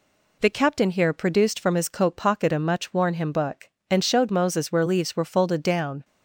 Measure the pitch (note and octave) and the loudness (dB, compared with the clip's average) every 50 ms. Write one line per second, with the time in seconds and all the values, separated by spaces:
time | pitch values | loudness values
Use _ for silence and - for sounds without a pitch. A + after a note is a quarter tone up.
0 | _ _ _ _ _ _ _ _ - G#3 - - C4 D4+ - - A3 F#3+ E3+ F#3 | _ _ _ _ _ _ _ _ 0 0 2 2 0 0 2 2 0 0 2 0
1 | F3 D#3+ D3+ - - F#3 E3 G3+ G#3 A3 - - - F#3 F3 E3+ E3 - - - | 0 0 0 0 -2 0 2 2 2 2 0 -2 -2 0 0 0 -2 -4 -2 0
2 | G3 E3+ - - - G3+ G#3 _ - D#3+ D#3+ D3+ D#3 D#3+ F3 F3 - - - F3+ | 0 0 0 0 0 0 0 _ 0 0 0 0 0 -2 -2 -4 -6 -4 -2 -2
3 | F3+ F3+ E3+ E3 E3 D3+ D3 D#3+ D3+ C#3 - _ - _ _ _ _ _ F#3+ F#3+ | 0 0 -2 -2 -4 -2 -2 -2 -4 -4 -6 _ -18 _ _ _ _ _ 0 0
4 | - - - B3 B3+ G#3 G3 F3+ F3+ F3+ E3+ E3+ D3 - - E3 E3 E3+ F#3 F#3 | 2 2 2 2 2 2 0 0 0 0 0 -4 -4 -2 0 0 0 2 0 0
5 | D#3+ - - E3+ E3 - - F#3 F#3 F3 F3 D#3 - F#3 F3 F3 D#3 C#3+ C#3 C#3+ | -2 -2 -4 -6 -6 0 0 0 0 2 -2 -2 0 -2 -2 -2 -4 -6 -8 -10
6 | - _ _ _ | -14 _ _ _